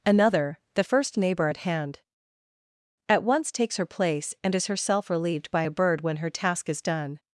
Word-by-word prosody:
Another, 205 -8 +4 0.2
the 195 - +4
first 260 +6 +1
neighbor 185 -5 +2
at 150 - -1
hand, 160 -5 -4 1.1
at 210 -1 +5
once 280 +7 +1
takes 235 -2 -1
her 185 -4 -1
place 160 -4 -2
and 190 -1 0
is 185 -1 +1
herself 200 0 0
relieved 165 -3 -2
by 165 -2 +1
a 160 - -1
bird 165 0 +1
when 160 -2 -2
her 165 +1 -4
task 175 0 -2
is 155 -1 -3
done. 150 -4 -4
175 Hz, 185 wpm, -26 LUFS, 160-205 Hz, 1.1 s, at